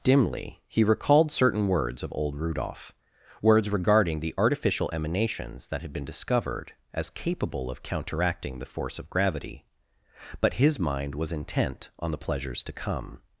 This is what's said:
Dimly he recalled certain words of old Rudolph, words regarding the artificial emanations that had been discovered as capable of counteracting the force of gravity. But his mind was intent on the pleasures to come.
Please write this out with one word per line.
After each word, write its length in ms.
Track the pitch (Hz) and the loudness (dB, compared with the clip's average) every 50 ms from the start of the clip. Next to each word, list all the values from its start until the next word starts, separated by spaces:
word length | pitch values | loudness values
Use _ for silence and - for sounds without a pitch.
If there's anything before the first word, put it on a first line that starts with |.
| _ | _
Dimly 580 | 127 131 139 113 76 64 55 50 - - _ _ | 6 6 6 6 4 0 -4 -6 -8 -12 _ _
he 160 | _ - 113 110 | _ 2 2 4
recalled 480 | 101 110 - - - 147 151 165 147 | 4 4 2 4 6 6 6 6 4
certain 360 | - - 127 123 - 107 104 | 4 4 4 4 4 2 2
words 340 | 98 92 78 64 60 62 - | 2 2 2 0 0 -2 -4
of 100 | - 73 | -6 -6
old 240 | 76 - 76 76 71 | -4 -2 -2 -2 -2
Rudolph, 580 | 71 80 82 78 69 57 50 - - - - _ _ _ _ _ _ _ - - - | -2 -2 -2 -2 -2 -4 -4 -6 -12 -18 -20 _ _ _ _ _ _ _ -20 -14 2
words 280 | - 110 110 110 98 107 | 4 6 6 6 4 2
regarding 500 | 101 95 90 104 104 110 101 87 80 76 | 0 2 4 6 6 6 4 4 0 -2
the 140 | 78 82 - | -2 -2 0
artificial 540 | - 104 123 143 - - 101 - - 90 - | 2 2 2 2 2 0 0 0 2 -2 -2
emanations 760 | - 80 78 78 85 95 113 110 - - 57 57 57 64 - | -2 -2 -2 0 0 0 0 0 -2 -6 -8 -8 -8 -8 -6
that 160 | - 73 71 80 | -6 -6 -6 -6
had 100 | 78 69 | -6 -6
been 120 | 71 69 | -6 -6
discovered 680 | 69 71 - - - 127 123 - 65 57 53 - - - _ _ _ | -4 -4 -4 -2 0 0 0 0 -2 -6 -6 -8 -12 -18 _ _ _
as 180 | - - - - | -6 -4 -4 -4
capable 600 | _ - - 170 180 - - 82 - 69 64 64 | _ -4 -4 -4 -2 -2 -4 -4 -4 -4 -4 -6
of 140 | 64 - - | -6 -8 -6
counteracting 760 | - 92 78 71 - - 78 87 87 82 - - 73 65 62 | -6 -6 -4 -4 -4 -2 0 0 0 -2 -4 -8 -8 -8 -8
the 60 | 65 | -10
force 320 | - - 80 69 64 - | -10 -6 -6 -6 -4 -6
of 120 | - 73 - | -6 -8 -4
gravity. 560 | - 92 98 98 80 73 69 57 55 - _ _ _ _ _ _ _ _ _ _ _ - - - - - | -2 0 0 0 0 -4 -8 -10 -14 -16 _ _ _ _ _ _ _ _ _ _ _ -20 -16 -16 -4 0
But 160 | - 98 - | 0 0 2
his 240 | - 131 156 147 - | 4 2 2 2 2
mind 360 | 87 73 69 69 71 71 69 | 0 -2 0 -2 -4 -4 -4
was 160 | 71 82 80 | -4 -2 -2
intent 600 | 82 76 71 - - 139 110 67 65 - - - _ - | -2 -4 -4 -4 -2 0 -2 -2 -2 -8 -12 -14 _ -6
on 120 | 82 80 | -4 -4
the 60 | 78 | -4
pleasures 460 | 76 - - 76 67 65 67 62 - - | -4 -2 -4 -4 -4 -4 -4 -6 -4 -6
to 80 | - | -6
come. 500 | - - - 107 90 67 55 50 - - _ _ _ _ | -8 -6 -6 -4 -4 -4 -6 -10 -14 -16 _ _ _ _